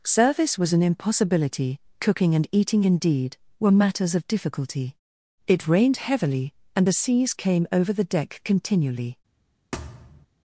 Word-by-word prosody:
Service 280 +4 +3
was 175 -2 0
an 170 - +4
impossibility; 175 - 0 0.2
cooking 190 -5 +1
and 155 -1 +1
eating, 205 +1 +2
indeed, 155 -8 0 0.2
were 205 -2 +4
matters 195 -2 +3
of 170 - -2
difficulty. 145 - -5 0.5
It 180 -5 +1
rained 235 +11 +4
heavily, 145 - -2 0.2
and 190 -1 +3
the 190 - +3
seas 250 +6 +1
came 180 -3 0
over 180 +3 +1
the 210 0 -1
deck 170 -4 -4
continually. 145 - -1
180 Hz, 130 wpm, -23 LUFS, 155-205 Hz, 0.5 s, an